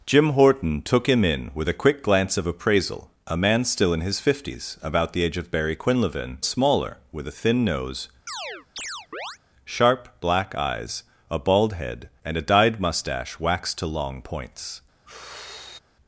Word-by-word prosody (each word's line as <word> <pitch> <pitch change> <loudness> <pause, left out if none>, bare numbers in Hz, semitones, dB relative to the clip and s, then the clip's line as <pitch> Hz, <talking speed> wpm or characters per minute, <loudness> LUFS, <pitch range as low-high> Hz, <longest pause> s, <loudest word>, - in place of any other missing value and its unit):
Jim 150 +2 +6
Horton 135 - +5
took 125 +6 +1
him 125 -5 +5
in 70 -9 0
with 80 +2 -3
a 85 - -1
quick 140 +7 +3
glance 95 -1 +3
of - - -2
appraisal, 90 +2 0 0.2
a 80 - -3
man 110 +6 +3
still 120 -8 +2
in 80 - -2
his 100 +3 -2
fifties, 140 -1 -3
about 85 -1 -1
the 90 - 0
age 85 +1 -1
of 85 - -7
Barry 80 -1 -1
Quinlevin, 115 - -1
smaller, - - +1
with - - -9
a - - -10
thin 115 +2 +2
nose, 65 - -3 1.6
sharp, 120 0 +2
black 90 +3 0
eyes, - - -4 0.3
a - - -2
bald 100 +3 +3
head, 75 -8 -9
and 80 +2 -5
a 80 - -2
dyed 105 +2 +5
mustache 85 -3 -3
waxed - - -1
to - - -4
long 70 -5 -6
points. - - -10
95 Hz, 155 wpm, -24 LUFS, 80-120 Hz, 1.6 s, Jim